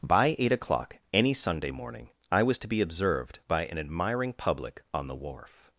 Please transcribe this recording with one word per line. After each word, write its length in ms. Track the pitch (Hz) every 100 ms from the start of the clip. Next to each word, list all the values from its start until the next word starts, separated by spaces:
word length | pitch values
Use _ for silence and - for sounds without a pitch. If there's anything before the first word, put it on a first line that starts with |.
By 320 | - 92 139 147
eight 120 | 120
o'clock, 460 | 123 - 64 62 - _
any 180 | 98 127
Sunday 340 | 135 - 82 71
morning, 400 | 67 120 117 117 _ _
I 100 | 92
was 160 | 120 120
to 80 | 110
be 140 | 110
observed 580 | 92 82 95 71 64 - -
by 200 | 82 85
an 100 | 80
admiring 560 | 73 82 95 123 127
public 480 | - - 69 60 - _
on 120 | 78 69
the 80 |
wharf. 540 | 65 71 64 - - _